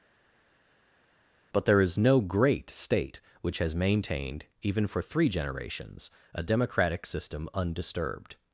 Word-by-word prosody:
But - - +1
there 100 -2 +7
is 95 +1 +2
no 130 +5 +7
great 100 -2 +2
State - - 0 0.2
which - - -3
has 80 -2 -1
maintained 85 -7 -1 0.2
even 105 +1 0
for 100 - -3
three 160 0 +2
generations 70 - -5 0.2
a 85 - -4
democratic 110 +7 +1
system 75 +1 -3
undisturbed. 90 -4 -4
95 Hz, 120 wpm, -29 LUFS, 80-105 Hz, 0.2 s, there